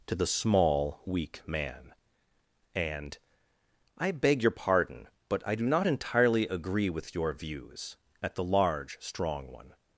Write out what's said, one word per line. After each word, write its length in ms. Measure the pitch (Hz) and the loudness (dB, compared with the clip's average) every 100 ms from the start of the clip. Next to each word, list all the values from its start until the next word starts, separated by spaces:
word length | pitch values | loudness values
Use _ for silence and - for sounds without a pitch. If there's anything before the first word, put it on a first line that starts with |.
| - | -4
to 80 | |
the 120 | 90 87 | 0 0
small, 720 | - 110 98 85 71 73 - | 0 4 6 6 2 -2 -6
weak 360 | - 90 76 - - | -4 -4 -4 -10 -6
man, 460 | 80 71 64 64 _ _ _ _ _ _ _ _ | -4 -4 -10 -20 _ _ _ _ _ _ _ _
and 440 | 95 80 76 73 - _ _ _ _ _ _ _ - | -4 -4 -6 -10 -14 _ _ _ _ _ _ _ -6
"I 140 | 180 | -6
beg 300 | 160 139 139 | 0 2 4
your 100 | 113 | 2
pardon, 560 | - - 92 82 60 53 _ _ | 0 2 2 2 -6 -18 _ _
but 120 | 98 | -2
I 100 | - | -2
do 100 | 110 | -2
not 220 | 117 160 | 0 2
entirely 640 | 196 139 - 120 120 113 107 | 2 -2 0 4 6 4 0
agree 420 | 90 85 101 98 | -4 -2 0 0
with 260 | 80 - | -2 -6
your 180 | 87 80 | -4 -4
views," 640 | 69 80 73 60 - - - _ _ | -4 -8 -10 -12 -14 -14 -16 _ _
at 120 | - | -8
the 80 | - | -4
large, 540 | 90 98 90 76 71 - | 2 4 4 2 -8 -14
strong 500 | - - 85 73 65 | -14 -4 -4 -4 -8
one. 220 | 58 64 - _ | -16 -20 -20 _